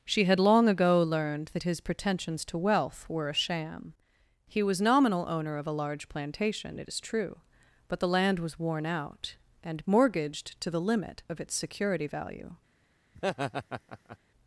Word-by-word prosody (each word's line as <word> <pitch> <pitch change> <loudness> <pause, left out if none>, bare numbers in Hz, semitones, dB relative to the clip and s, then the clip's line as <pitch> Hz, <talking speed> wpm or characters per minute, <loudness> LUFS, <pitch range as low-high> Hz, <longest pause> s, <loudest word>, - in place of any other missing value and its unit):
She 210 -2 +3
had 190 0 +5
long 220 +4 +8
ago 175 -3 +6
learned 155 -1 -2
that 175 - -4
his 175 -2 -2
pretensions 175 -3 -3
to 170 - -5
wealth 200 -1 +1
were 155 -3 -3
a - - -4
sham. 155 - -2 0.5
He 210 - -1
was 195 -1 +1
nominal 230 - +5
owner 155 -2 -3
of 145 - -7
a 155 - -3
large 150 0 -5
plantation, 155 +9 -4
it - - -11
is - - -5
true; 215 -8 -4 0.5
but 180 -1 -5
the 185 - +1
land 185 +1 +3
was 165 -2 -6
worn 160 -2 -3
out, 165 -3 -5 0.3
and 160 0 -9
mortgaged 195 - +2
to 180 - -3
the 170 -1 -1
limit 215 -1 -2
of 170 - -8
its - - -6
security 170 -1 -2
value. - - -10
170 Hz, 160 wpm, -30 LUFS, 155-195 Hz, 0.5 s, long